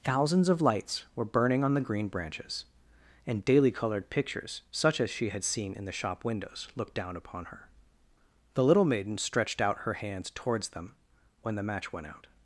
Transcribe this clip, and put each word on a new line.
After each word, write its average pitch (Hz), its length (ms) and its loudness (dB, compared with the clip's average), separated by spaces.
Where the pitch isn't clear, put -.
Thousands 151 460 4
of 170 120 4
lights 113 440 2
were 120 100 -2
burning 127 380 4
on 139 120 4
the 143 60 2
green 107 260 -2
branches, 87 580 -8
and 107 180 -2
daily 135 240 8
colored 107 400 -2
pictures, - 640 -4
such - 280 2
as 117 120 0
she 113 180 -2
had 98 140 -6
seen 98 300 -4
in 104 120 -8
the 95 60 -6
shop - 340 -6
windows, 107 500 -6
looked - 200 -6
down 90 200 -4
upon 87 300 -10
her. - 240 -16
The 131 80 4
little 175 220 8
maiden 104 340 0
stretched - 420 0
out 101 180 2
her 110 140 -2
hands 98 380 -8
towards 113 380 -2
them 87 260 -12
when 110 120 -4
the 101 80 -4
match 101 300 -4
went 80 140 -8
out. - 200 -16